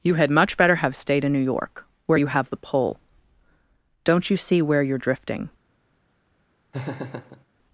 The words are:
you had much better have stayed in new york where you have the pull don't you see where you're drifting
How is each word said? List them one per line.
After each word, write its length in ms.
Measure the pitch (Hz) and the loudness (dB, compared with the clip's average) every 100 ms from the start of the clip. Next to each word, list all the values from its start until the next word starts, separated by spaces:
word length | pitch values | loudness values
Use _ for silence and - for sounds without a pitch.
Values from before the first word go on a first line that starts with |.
you 120 | 175 | 0
had 160 | 165 147 | 2 4
much 260 | 151 185 - | 4 2 2
better 200 | 175 170 | 2 2
have 180 | 139 | 0
stayed 280 | - - 143 | -4 -2 0
in 100 | 139 | 0
new 100 | 139 | 0
york 420 | 131 - - - - _ - | 0 -4 -8 -16 -20 _ 0
where 100 | |
you 140 | 160 143 | 0 2
have 220 | 135 131 | 0 -2
the 60 | - | -10
pull 440 | - 139 110 - _ _ _ _ _ _ _ _ _ _ | -4 -2 -2 -4 _ _ _ _ _ _ _ _ _ _
don't 260 | - 170 - | 0 0 0
you 60 | 196 | -4
see 260 | - 180 | 0 0
where 200 | 151 147 | 2 0
you're 160 | 139 135 | 0 -2
drifting 520 | 127 131 - 110 - _ _ _ _ _ _ _ _ _ _ _ _ 135 135 127 131 120 - 127 _ _ _ | -2 -4 -6 -10 -10 _ _ _ _ _ _ _ _ _ _ _ _ -12 -10 -10 -12 -14 -16 -20 _ _ _